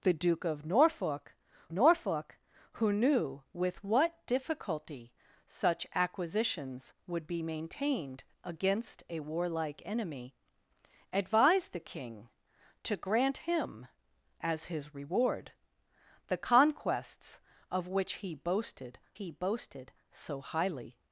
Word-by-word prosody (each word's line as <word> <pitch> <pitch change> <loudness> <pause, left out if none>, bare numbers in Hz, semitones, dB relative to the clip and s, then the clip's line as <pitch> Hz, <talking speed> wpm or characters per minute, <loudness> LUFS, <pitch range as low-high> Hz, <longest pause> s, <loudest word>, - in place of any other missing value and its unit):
The 185 - +5
duke 170 0 +1
of 155 -3 -2
Norfolk 195 - +3 0.4
Norfolk, 320 - +4 0.4
who 215 -3 +2
knew 205 - +2
with 180 +2 -2
what 320 +11 +2
difficulty 165 - -3 0.4
such 170 - 0
acquisitions 180 - -1
would 170 -3 -4
be 170 -1 -3
maintained 160 - -3 0.2
against 195 +6 -1
a 165 -1 -4
warlike 160 -1 -3
enemy, 155 - -5 0.8
advised 220 - +5
the 175 - -4
king 120 -8 -10 0.5
to 210 - 0
grant 235 +9 +2
him, 340 0 -2 0.5
as 160 -1 -1
his 150 -3 -6
reward, 170 - -1 0.7
the - - 0
conquests 285 +5 +3 0.3
of 185 -1 -1
which 190 0 0
he 185 -5 -7
boasted 155 - -3
he 190 -3 -8
boasted 180 - -5 0.2
so 140 -3 -7
highly. 150 -6 -3
175 Hz, 110 wpm, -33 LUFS, 155-225 Hz, 0.8 s, The